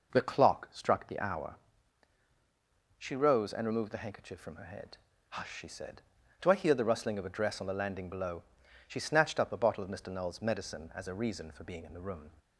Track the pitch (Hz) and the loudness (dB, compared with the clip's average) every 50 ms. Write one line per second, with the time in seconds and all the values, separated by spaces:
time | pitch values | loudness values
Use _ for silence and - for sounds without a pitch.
0 | _ _ - 131 - - - - 135 104 87 - - - - - - - 104 - | _ _ 2 2 2 2 6 8 8 8 8 4 -8 -16 -16 -4 2 2 2 2
1 | - - - - - 101 87 80 69 - - _ _ _ _ _ _ _ _ _ | 0 -8 -6 -4 -4 -2 -4 -4 -6 -8 -12 _ _ _ _ _ _ _ _ _
2 | _ _ _ _ _ _ _ _ _ _ _ _ _ _ _ _ _ _ _ _ | _ _ _ _ _ _ _ _ _ _ _ _ _ _ _ _ _ _ _ _
3 | - - 143 131 143 151 135 113 104 98 - - 113 110 110 113 110 101 - 110 | -10 -8 -2 4 4 6 6 4 2 0 -2 -2 -2 0 0 0 -2 -2 -6 -8
4 | 107 107 - - - - 95 - - - 78 - 110 - 104 - - - - - | -8 -10 -10 -12 -14 -14 -14 -12 -12 -14 -14 -12 -14 -14 -12 -12 -14 -14 -18 -20
5 | _ _ _ _ _ _ - - 107 - - - - 80 - - 76 - - - | _ _ _ _ _ _ -10 -10 -10 -8 -10 -12 -12 -12 -10 -10 -10 -12 -12 -16
6 | _ _ _ _ _ _ _ _ - 170 190 196 - 160 143 123 113 107 113 - | _ _ _ _ _ _ _ _ 6 6 6 6 6 4 4 6 6 4 2 2
7 | - 117 107 101 90 92 - - 107 104 - - 101 95 95 98 98 101 95 95 | 2 -2 -2 -2 -6 -6 -2 0 0 0 0 -2 -4 -4 -2 -2 -2 -2 -4 -6
8 | 92 90 98 95 92 90 87 85 - _ _ _ _ _ - - - _ - 131 | -8 -8 -4 -4 -4 -4 -4 -6 -10 _ _ _ _ _ -20 -20 -20 _ -8 -8
9 | - - 151 156 156 - - - 113 - 107 90 117 110 101 - 98 90 101 - | -4 4 4 4 4 6 2 0 0 0 2 2 2 2 2 2 -6 -6 -8 -8
10 | - 98 92 92 92 87 85 - 104 113 110 101 92 - - 78 80 85 - 90 | -8 -6 -6 -4 -4 -4 -4 -2 0 0 0 0 -4 -8 -10 -10 -12 -10 -10 -10
11 | 92 92 92 98 120 117 95 85 82 80 - - 82 - 90 82 80 82 87 87 | -8 -8 -6 -4 -4 -4 -4 -6 -10 -12 -12 -14 -12 -10 -10 -10 -12 -12 -12 -10
12 | 90 98 92 80 73 76 - - _ _ _ | -8 -8 -8 -8 -12 -18 -20 -20 _ _ _